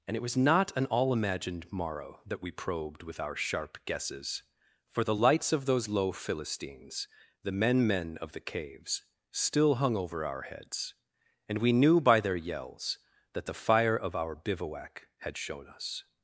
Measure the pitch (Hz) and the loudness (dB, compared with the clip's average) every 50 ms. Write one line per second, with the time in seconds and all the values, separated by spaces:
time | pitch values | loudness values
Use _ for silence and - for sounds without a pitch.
0 | _ - 104 110 117 120 - 131 131 143 160 185 190 - - 127 135 - 113 120 | _ -6 -6 -4 -4 0 2 4 4 6 6 4 4 2 -2 -4 -2 0 2 2
1 | 131 131 127 113 107 101 92 90 - 95 90 85 82 - 101 92 85 80 78 73 | 2 2 2 2 2 0 0 -2 -4 -6 -6 -6 -8 -6 -4 -4 -4 -4 -4 -6
2 | 69 69 - - _ 101 104 - - 90 - - - - 87 82 78 78 76 - | -8 -12 -16 -18 _ -8 -8 -6 -6 -10 -8 -6 -4 -4 -2 -2 -4 -6 -8 -10
3 | 85 82 80 - 78 73 73 - - - - 85 76 73 - - _ - 85 73 | -12 -10 -6 -6 -6 -6 -4 -6 -4 -4 -2 -4 -4 -6 -12 -14 _ -6 -6 -4
4 | - - 71 69 69 - - - _ _ _ _ _ _ _ _ _ _ _ 117 | -4 -8 -8 -8 -8 -8 -8 -8 _ _ _ _ _ _ _ _ _ _ _ 0
5 | 110 110 110 104 113 123 151 160 - - 165 143 135 135 131 127 110 104 104 101 | 2 2 2 6 6 6 6 4 2 0 -2 0 2 2 0 0 0 0 0 2
6 | 95 95 87 - - - 95 78 76 - - - - 69 69 65 67 69 - - | 2 0 -2 -4 -4 -4 -4 -4 -4 -8 -8 -8 -8 -12 -12 -14 -16 -12 -10 -10
7 | - _ _ - - _ _ _ - 98 95 98 107 120 127 127 123 107 101 92 | -10 _ _ -20 -20 _ _ _ -6 -4 0 2 2 4 4 4 4 4 2 0
8 | 82 82 80 - 82 78 - - _ - - 90 78 71 69 - - - - - | -2 -6 -8 -8 -10 -10 -10 -12 _ -6 -6 -6 -6 -6 -12 -16 -8 -8 -8 -8
9 | _ _ _ _ _ _ - - - - - 147 151 151 131 120 139 127 113 101 | _ _ _ _ _ _ -6 -4 -4 0 4 4 6 6 4 4 2 2 2 0
10 | 90 82 85 80 78 73 67 67 69 - - - - _ - - - - - _ | -2 -2 -4 -4 -4 -4 -4 -6 -8 -10 -12 -14 -12 _ -10 -10 -10 -10 -12 _
11 | _ _ _ _ _ _ _ _ _ - 104 107 113 120 120 120 139 151 170 170 | _ _ _ _ _ _ _ _ _ -4 -2 2 4 4 6 6 6 6 6 6
12 | 139 127 117 110 101 98 92 87 80 87 80 71 64 65 - - - - - - | 8 6 6 6 4 0 -2 0 -2 -4 -6 -6 -8 -10 -12 -10 -8 -8 -8 -10
13 | _ _ _ _ _ _ _ 90 - - 87 - - - 110 113 117 113 113 113 | _ _ _ _ _ _ _ -6 -6 -6 -8 -4 2 4 4 6 6 4 2 0
14 | 107 92 87 87 82 82 78 78 _ 107 95 85 90 78 76 69 69 - _ - | -2 -2 -2 -2 -4 -4 -6 -6 _ -4 -2 -2 -2 -6 -6 -10 -12 -14 _ -20
15 | - _ _ _ - 85 71 - - - 78 71 69 69 - - - - - - | -20 _ _ _ -10 -8 -8 -8 -8 -8 -10 -10 -12 -18 -16 -12 -10 -10 -10 -10
16 | - _ _ _ | -12 _ _ _